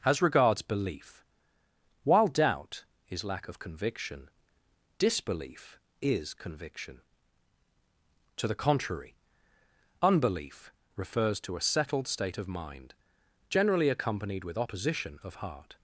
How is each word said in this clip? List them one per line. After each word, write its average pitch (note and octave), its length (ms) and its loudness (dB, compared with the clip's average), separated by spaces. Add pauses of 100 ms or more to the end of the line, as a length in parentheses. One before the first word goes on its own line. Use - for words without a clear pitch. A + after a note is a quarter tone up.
As C#3+ 160 4
regards C3+ 440 6
belief, G2 600 -4 (800)
while G3 220 6
doubt C3+ 600 0 (240)
is F2+ 140 -6
lack G2 240 -6
of - 120 -14
conviction, D#2+ 720 -8 (680)
disbelief - 800 -2 (240)
is G2+ 320 0
conviction, D#2 680 -12 (1300)
to - 120 -4
the G#2 100 -4
contrary; F2+ 560 -2 (880)
unbelief A#2 720 2 (260)
refers G#2+ 440 0
to F2+ 160 -6
a - 80 -4
settled C#3 420 0
state F#2+ 300 -4
of F#2+ 100 -6
mind, D2 460 -10 (560)
generally F#3+ 400 4
accompanied G2+ 560 -2
with F2 180 -4
opposition G2+ 640 -4
of F#2+ 140 -12
heart. D#2 360 -10 (100)